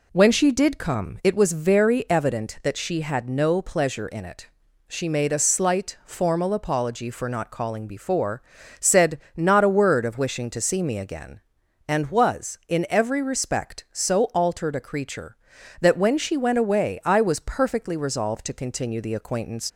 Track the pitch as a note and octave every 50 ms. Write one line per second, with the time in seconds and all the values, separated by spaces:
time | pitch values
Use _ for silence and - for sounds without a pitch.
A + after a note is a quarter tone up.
0 | _ _ - F3 G3 A3+ A#3 - D4+ C#4+ B3 B3+ C#4 D4+ C#4 - - E3+ C3 A2
1 | G2 - - - - F#3+ F#3 G3+ G#3 E3 E3+ D#3 D3+ F#3 G3 G3+ G#3+ A3 A#3+ B3+
2 | - - E3+ D#3+ D3 C3+ A#2+ A2 A2 A2 - - - C#3+ - - - - F3 D#3+
3 | D#3 D3+ D3+ B2 A#2+ B2 C3 C#3 D3+ D#3+ E3+ F#3+ F#3 - - E3+ C#3+ C3+ - -
4 | G#2+ - - A2 F#2 F2 - - - _ _ _ _ _ _ _ _ _ - -
5 | F3+ E3 D3+ D3 D3 D3 D3 C#3+ - - - - F#3+ F3+ F3+ F#3 - - - -
6 | _ - - - F#3 E3+ E3 E3+ F3+ F#3 G#3 G#3 - - D3 B2+ A#2+ A#2+ A#2 -
7 | A#2+ A#2+ A#2 - B2+ B2 B2 A#2 G#2+ - - - A#2+ A2+ A2+ A2 A2 G#2 G2+ F#2+
8 | - - F#3 E3 A#2 G2+ G#2+ A#2+ _ _ - - - - - - - - - F#3
9 | E3+ D#3+ D#3 - _ - _ - D#3+ F#3 G3+ G3+ G3+ G3+ F#3+ G3+ G#3 F#3+ D#3 B2
10 | A2+ A#2 A2+ B2+ C#3 B2+ - - A#2+ A#2+ - A#2 - - F#3 F#3+ F3+ D3+ A2+ G2+
11 | G2 F#2 E2 D#2 C#2+ C2+ C#2 - _ _ _ _ _ _ _ _ _ - D3+ D3+
12 | D3+ C#3 F3 A3+ B3 F3+ G#2+ - - - - _ _ - E3+ E3 E3+ - D#3+ G3+
13 | A3+ A#3+ C4+ C#4+ C#4 C4 C4 - - _ D3 A2 - _ - - - _ _ -
14 | - - F#3 F#3+ B3 - - F3 F3 F3 E3 - D#3+ D#3 C#3+ C3+ - - - D3
15 | C3+ - - A2 E2 - - _ _ _ - - - - - - E3+ F3 E3 F3
16 | F#3+ A3 C#4 D4+ - - E4 C#4+ B3 A#3+ B3 A#3+ A#3 G3+ G3+ G#3 F3 A2 F#2 -
17 | _ E3 F#3+ G#3+ A3+ F#3 D3+ - _ - - - C4 - - A3+ - - E3+ D#3
18 | D3 C#3 C3 C#3 G#2+ G#2+ A2+ - - - B2 - C3 B2 - - C3+ A#2 A2+ A2+
19 | G#2+ A2 A2 G#2 _ - B2 A#2 A2 - A2+ A2+ - - _